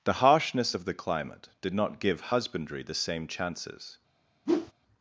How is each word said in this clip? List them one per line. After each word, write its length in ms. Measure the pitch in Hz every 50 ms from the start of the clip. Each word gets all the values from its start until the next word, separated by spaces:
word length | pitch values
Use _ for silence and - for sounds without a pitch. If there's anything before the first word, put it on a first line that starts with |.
| _
The 180 | 104 95 -
harshness 540 | 123 135 147 160 - - - 131 117 - -
of 120 | 95 87
the 80 | 98 87
climate 560 | - - 95 85 78 71 65 - - - - _ _
did 140 | - 95 90
not 260 | 104 104 - - -
give 320 | - 101 87 - - -
husbandry 540 | 123 123 107 - - 87 78 71 73 67 64
the 100 | - 78
same 320 | - - - 85 82 80
chances. 720 | 78 - - 92 87 80 - - - - - - - - _ _ _ _ _ _ _ _ _ _ - 339 - - - _ _ _ _ _ _